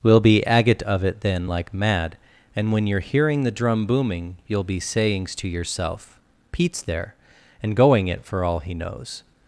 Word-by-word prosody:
We'll 115 -1 +9
be 110 -2 +6
agate 115 0 +5
of 100 -2 -1
it 95 +3 -2
then 90 -3 -2
like 85 -1 -5
mad, 100 -4 -1 0.4
and 105 +1 -1
when 105 -1 +1
you're 100 -1 0
hearing 145 +5 +1
the 120 - +1
drum 115 -1 0
booming 90 -9 -1
you'll 105 -2 -1
be 95 0 -4
sayings 100 -3 -1
to 95 - -5
yourself, 85 0 -5 0.4
'Pete's 175 -1 -1
there, - - -6 0.5
and 110 -1 -3
going 125 -7 +7
it 85 - -5
for 95 -3 -3
all 85 -1 -1
he 90 +1 -9
knows.'" 85 +1 -9
105 Hz, 185 wpm, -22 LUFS, 90-115 Hz, 0.5 s, We'll